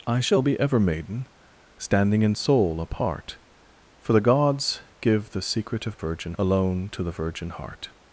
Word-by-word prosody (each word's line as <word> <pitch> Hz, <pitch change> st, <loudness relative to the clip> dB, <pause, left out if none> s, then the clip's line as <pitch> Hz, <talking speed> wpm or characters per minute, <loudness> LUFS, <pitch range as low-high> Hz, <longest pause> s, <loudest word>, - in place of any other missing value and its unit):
I 120 Hz, +1 st, +1 dB
shall 125 Hz, +1 st, +4 dB
be 140 Hz, +1 st, +1 dB
ever 140 Hz, -4 st, +2 dB
maiden, 95 Hz, +7 st, -2 dB, 0.5 s
Standing 100 Hz, +2 st, +2 dB
in 105 Hz, -1 st, +3 dB
soul 95 Hz, -, +2 dB
apart, 80 Hz, -, -5 dB, 0.6 s
For -, -, -4 dB
the 110 Hz, -, +7 dB
Gods 140 Hz, +4 st, +3 dB, 0.2 s
give 110 Hz, -2 st, +1 dB
the 95 Hz, -, -5 dB
secret 110 Hz, +3 st, -3 dB
of 110 Hz, -, -8 dB
virgin 80 Hz, +2 st, -7 dB
Alone 95 Hz, -1 st, 0 dB
to 95 Hz, -, -6 dB
the 85 Hz, -, -4 dB
virgin 80 Hz, +1 st, -6 dB
heart. -, -, -12 dB
105 Hz, 160 wpm, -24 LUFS, 90-120 Hz, 0.6 s, the